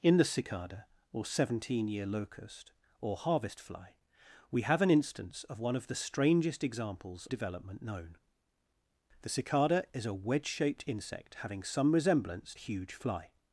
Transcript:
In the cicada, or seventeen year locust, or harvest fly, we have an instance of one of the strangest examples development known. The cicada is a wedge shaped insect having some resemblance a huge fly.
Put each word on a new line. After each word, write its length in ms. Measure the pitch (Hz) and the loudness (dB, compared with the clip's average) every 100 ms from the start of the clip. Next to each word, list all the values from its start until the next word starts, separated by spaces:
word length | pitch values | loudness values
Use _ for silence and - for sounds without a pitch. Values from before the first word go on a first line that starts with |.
In 160 | 170 175 | 8 8
the 80 | |
cicada, 600 | 147 - - 92 87 92 - _ _ | 6 2 -4 -6 -6 -10 -16 _ _
or 120 | 120 | -8
seventeen 640 | - - 127 117 - 120 107 | -4 0 2 0 -2 -2 0
year 200 | 104 98 | -2 -4
locust, 640 | 104 101 - 101 - - _ _ _ | -4 -6 -12 -16 -18 -20 _ _ _
or 140 | 110 | -6
harvest 440 | 98 165 160 - - | -2 0 0 0 -10
fly, 340 | - 87 90 _ _ _ - - _ | -14 -14 -14 _ _ _ -20 -20 _
we 140 | 120 | -2
have 180 | 113 165 | 2 4
an 80 | 190 | 6
instance 540 | 151 143 - 92 - | 6 4 -8 -10 -12
of 160 | - 110 | -12 -6
one 160 | 117 | -2
of 100 | 127 | -2
the 160 | - 127 | -4 -6
strangest 640 | - - 143 170 160 - | -4 2 6 6 4 -2
examples 640 | 139 110 107 92 92 90 - | -4 -2 -6 -6 -10 -12 -6
development 560 | 127 98 90 95 98 | -4 -4 -6 -10 -10
known. 340 | 113 98 82 85 _ _ _ _ _ _ _ _ _ _ | -8 -8 -10 -18 _ _ _ _ _ _ _ _ _ _
The 80 | - | -6
cicada 560 | - - 143 151 180 - | -6 0 2 4 2 0
is 140 | 127 110 | -6 -4
a 80 | |
wedge 320 | 98 98 143 - | -4 0 0 0
shaped 400 | - 147 - - | 0 0 0 -6
insect 500 | 107 - - - - | -6 -6 -12 -12 -12
having 260 | 107 98 | -8 -6
some 300 | 92 - 143 | -4 2 4
resemblance 640 | 165 165 160 95 87 - | 6 6 4 2 -8 -10
a 100 | - | -14
huge 320 | - 98 92 | -6 -4 -6
fly. 380 | - 131 90 82 _ _ | -6 -4 -4 -8 _ _